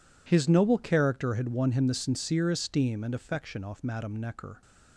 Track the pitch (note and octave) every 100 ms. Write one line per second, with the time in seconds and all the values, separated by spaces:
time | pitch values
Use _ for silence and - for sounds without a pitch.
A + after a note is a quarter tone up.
0 | _ _ - E3+ C#3 E3+ G#3 A#3+ - D#3+
1 | C#3 B2 B2+ A2+ B2 A#2+ C3 B2 C3 B2
2 | - B2 - E3 E3+ E3+ - D3 B2+ G#2+
3 | A2+ B2 - D#3 - A2 G2 G#2 B2 A2+
4 | G#2+ G#2+ A#2 - G2 - _ _ _